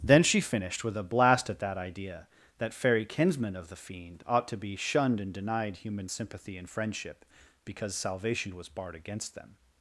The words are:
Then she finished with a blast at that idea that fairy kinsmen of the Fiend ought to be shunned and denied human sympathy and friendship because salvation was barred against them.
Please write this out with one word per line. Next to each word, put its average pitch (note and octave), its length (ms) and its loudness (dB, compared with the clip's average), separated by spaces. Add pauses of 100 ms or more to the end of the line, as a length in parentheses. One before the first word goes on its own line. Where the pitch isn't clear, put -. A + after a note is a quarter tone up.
Then C#3+ 200 10
she G3 180 4
finished G#2+ 420 -4
with G#2+ 140 -2
a G#2 60 -4
blast B2 460 6
at G#2 100 -6
that G2 180 -4
idea F#2 500 -10 (300)
that A2+ 160 -4
fairy A2+ 320 2
kinsmen C#3 500 0
of F2 140 -10
the F#2+ 60 -12
Fiend F2 520 -14
ought A#2+ 220 4
to A#2 80 -6
be G2+ 180 -6
shunned B2+ 440 2
and G2 140 -6
denied G#2 440 -4
human G2+ 320 -8
sympathy G2 500 -10
and F2+ 120 -12
friendship - 580 -6 (400)
because G2+ 300 -6
salvation G2+ 600 -4
was F2 140 -12
barred F2+ 260 -10
against G2+ 400 -8
them. - 200 -18 (260)